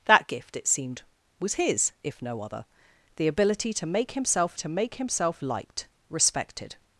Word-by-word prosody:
That -, -, +9 dB
gift, -, -, -9 dB
it -, -, -8 dB
seemed, 125 Hz, -3 st, +2 dB, 0.4 s
was 190 Hz, +3 st, -1 dB
his, 350 Hz, 0 st, +3 dB
if 145 Hz, -3 st, -8 dB
no 120 Hz, -3 st, -7 dB
other 105 Hz, -, -10 dB, 0.5 s
the 160 Hz, -, +1 dB
ability 205 Hz, +7 st, +2 dB
to 185 Hz, -, -3 dB
make 205 Hz, +9 st, -1 dB
himself 180 Hz, -11 st, +1 dB
to 165 Hz, -, -5 dB
make 200 Hz, +9 st, -2 dB
himself 175 Hz, -, -1 dB
liked, 125 Hz, -5 st, -6 dB, 0.2 s
respected. -, -, +2 dB
170 Hz, 165 wpm, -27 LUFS, 140-215 Hz, 0.5 s, That